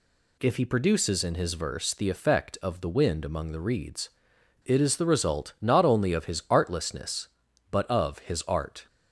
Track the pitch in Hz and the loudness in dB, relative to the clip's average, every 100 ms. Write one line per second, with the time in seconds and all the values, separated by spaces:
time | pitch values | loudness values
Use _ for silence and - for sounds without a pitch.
0 | _ _ _ _ 131 120 123 123 160 214 | _ _ _ _ 0 0 0 2 2 2
1 | - 92 87 87 87 85 78 69 - - | 2 0 -2 -2 -4 -2 -4 -4 -6 -2
2 | 101 87 156 131 - - 95 87 87 95 | -2 0 2 2 0 -8 -8 -6 -4 0
3 | 143 78 76 80 80 78 95 117 - - | 2 0 -4 -6 -6 -6 -4 -4 -6 -12
4 | - _ _ _ _ _ - 127 143 - | -14 _ _ _ _ _ 0 2 2 2
5 | 165 147 85 73 - _ 107 156 170 113 | 2 2 2 -2 -4 _ 4 4 6 4
6 | 95 80 - 80 _ 131 - 82 - - | 2 0 -2 -8 _ 2 2 -4 -6 -10
7 | - - - _ _ _ _ 101 - 120 | -10 -10 -12 _ _ _ _ -2 0 0
8 | 76 73 - 85 - 90 71 - - _ | 0 -4 -8 -6 -2 -2 -2 -14 -20 _
9 | _ | _